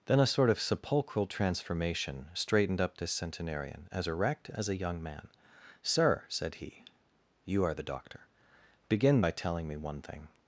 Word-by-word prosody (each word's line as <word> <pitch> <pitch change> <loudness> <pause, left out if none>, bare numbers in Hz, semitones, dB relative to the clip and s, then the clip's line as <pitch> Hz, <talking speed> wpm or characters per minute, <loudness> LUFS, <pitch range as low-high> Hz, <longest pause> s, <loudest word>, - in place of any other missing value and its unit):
Then 135 - +6
a 135 - +7
sort 130 +1 +5
of 110 - +4
sepulchral 125 -8 0
transformation 85 -7 -2
straightened 100 -1 +2
up 90 - -1
this 85 - -4
centenarian 80 -4 -5
as 90 -1 -3
erect 95 - -1
as 110 -1 -3
a 100 - -1
young 85 -3 -4
man. 75 -2 -11 0.5
"Sir," - - +4
said - - -3
he, - - -14 0.6
"you 95 +1 +1
are 85 -3 +1
the - - -8
doctor. - - -10 0.6
Begin 130 +4 +6
by 85 -7 +4
telling 85 -2 -4
me 75 -1 -7
one 75 -1 -8
thing. 75 +2 -14
90 Hz, 165 wpm, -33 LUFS, 80-105 Hz, 0.6 s, a